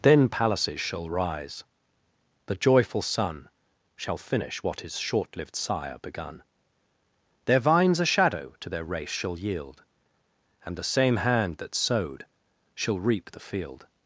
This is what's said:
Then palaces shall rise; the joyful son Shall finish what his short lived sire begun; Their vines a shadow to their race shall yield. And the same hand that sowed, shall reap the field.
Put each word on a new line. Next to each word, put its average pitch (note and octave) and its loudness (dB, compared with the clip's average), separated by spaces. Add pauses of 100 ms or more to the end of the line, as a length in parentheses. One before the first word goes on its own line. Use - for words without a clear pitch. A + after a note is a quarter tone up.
Then C#3+ 8
palaces G2 -2
shall E2+ -6
rise; E2 -4 (840)
the G2 -2
joyful B2 4
son D#2+ -4 (480)
Shall F2 -4
finish - -4
what F2 -4
his - -12
short - -4
lived D#2+ -10
sire C#2+ -6
begun; D2+ -12 (1040)
Their B2+ 6
vines E3 6
a F3 2
shadow F2 2
to - -12
their E2 -4
race D#2+ -6
shall F2+ -6
yield. E2+ -6 (840)
And F2 -6
the F2+ -8
same C3 2
hand G#2 0
that - -12
sowed, E2+ -2 (480)
shall G2+ -2
reap G2+ 0
the - -18
field. C#2+ -8 (180)